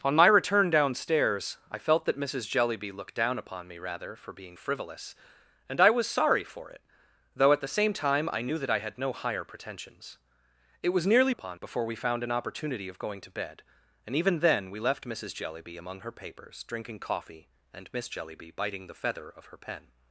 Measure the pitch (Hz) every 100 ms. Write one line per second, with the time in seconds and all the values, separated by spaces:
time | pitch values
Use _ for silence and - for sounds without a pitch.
0 | 139 151 180 208 - 202 190 160 143 127
1 | - 160 120 101 - - _ 110 - 156
2 | - 143 139 135 107 127 120 110 101 98
3 | 95 - 117 123 - 92 87 85 90 87
4 | 92 110 - 95 92 87 - 135 87 80
5 | - - - - _ _ - 135 196 240
6 | - - 302 131 87 95 80 82 _ _
7 | _ _ _ 127 139 147 139 - 214 -
8 | 143 139 160 110 123 156 131 110 107 113
9 | 135 - 127 101 85 - - 95 - 87
10 | - - _ _ _ _ _ _ 175 185
11 | 170 233 262 247 92 87 104 127 117 113
12 | 123 120 120 120 117 - 151 117 95 92
13 | 107 101 - - 85 76 _ _ _ _
14 | - 139 175 170 165 120 92 104 117 143
15 | 127 113 104 - 82 80 85 85 90 95
16 | 110 - 90 - - - - 117 113 107
17 | - 95 - 82 _ _ _ 95 92 123
18 | - 90 80 80 82 85 104 98 92 90
19 | 123 107 78 85 - 90 - 85 - _
20 | _